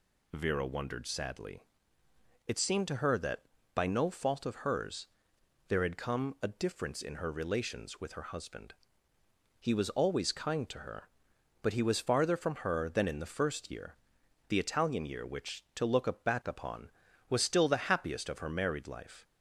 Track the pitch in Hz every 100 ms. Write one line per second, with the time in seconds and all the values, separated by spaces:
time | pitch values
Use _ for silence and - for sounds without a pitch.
0 | _ _ _ 76 78 71 67 69 69 62
1 | - - 67 64 50 50 _ _ _ _
2 | _ _ - _ - - - 196 185 135
3 | 143 113 78 62 _ _ _ - 92 104
4 | 170 - 135 139 135 - 143 92 50 -
5 | - _ _ _ _ _ _ 98 90 87
6 | - 123 135 - 104 - 180 - 76 -
7 | - 76 82 78 80 110 113 62 53 -
8 | - - 76 85 - - 52 - _ _
9 | _ _ _ _ _ _ 120 107 98 -
10 | 175 160 87 - 147 156 120 - - 53
11 | - _ _ _ _ _ 110 110 113 107
12 | - 127 160 170 170 151 98 82 80 110
13 | 95 76 78 - 147 - - 55 50 -
14 | _ _ _ _ _ 98 - 151 160 120
15 | 76 65 62 69 - - _ - 120 123
16 | - - - 120 - - 65 57 - _
17 | _ _ _ 123 - 180 156 139 - 185
18 | - 65 - 69 80 82 92 73 71 60
19 | - - _ _